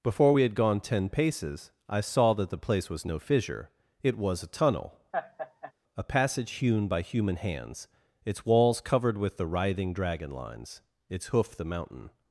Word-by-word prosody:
Before 140 +5 +6
we 140 -2 +7
had 120 -5 +1
gone 110 -2 +3
ten 100 -2 -1
paces 145 - -2 0.2
I 105 - -1
saw 110 +2 +4
that 100 -5 -3
the - - -5
place 100 -6 -1
was 80 0 -7
no 80 -3 -4
fissure. 140 - -1 0.3
It 130 -3 +1
was 95 -4 -2
a - - -11
tunnel, - - 0 0.9
a - - -6
passage 130 -3 0
hewn 115 -6 +1
by 85 -3 -1
human 100 -2 -1
hands, - - -7 0.4
its - - -6
walls 120 +1 +6
covered 120 -5 +1
with 100 -1 -2
the 90 - -3
writhing 95 +2 -1
dragon 85 -5 -4
lines, 65 -2 -12 0.3
its - - -7
hoof - - 0
the 85 - -7
mountain. 85 -7 -8
105 Hz, 175 wpm, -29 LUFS, 90-120 Hz, 0.9 s, we